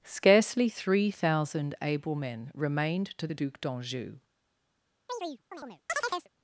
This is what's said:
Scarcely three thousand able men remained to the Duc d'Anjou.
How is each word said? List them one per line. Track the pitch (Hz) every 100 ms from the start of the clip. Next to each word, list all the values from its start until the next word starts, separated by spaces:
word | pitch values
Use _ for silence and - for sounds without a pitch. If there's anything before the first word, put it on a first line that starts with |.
Scarcely | - - 196 208 214 240 240
three | - - 196 208
thousand | - 160 156 151 156 143 -
able | 143 147 160
men | 147 135 117 117
remained | 139 147 147 156 180 196 -
to |
the | 160
Duc | 151 139 -
d'Anjou. | 143 123 123 127 101 107 _ _ _ _ _ _ _ _ - 480 349 269 _ 349 262 170 - 571 480 359 - _